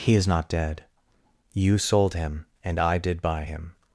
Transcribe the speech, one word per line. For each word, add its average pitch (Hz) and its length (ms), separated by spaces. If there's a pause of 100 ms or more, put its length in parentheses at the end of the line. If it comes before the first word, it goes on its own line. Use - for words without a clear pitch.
He 117 120
is 98 120
not 82 220
dead. 78 360 (680)
You 98 260
sold 98 360
him, 78 320 (180)
and 85 160
I 85 180
did 87 240
buy 80 260
him. 80 320 (180)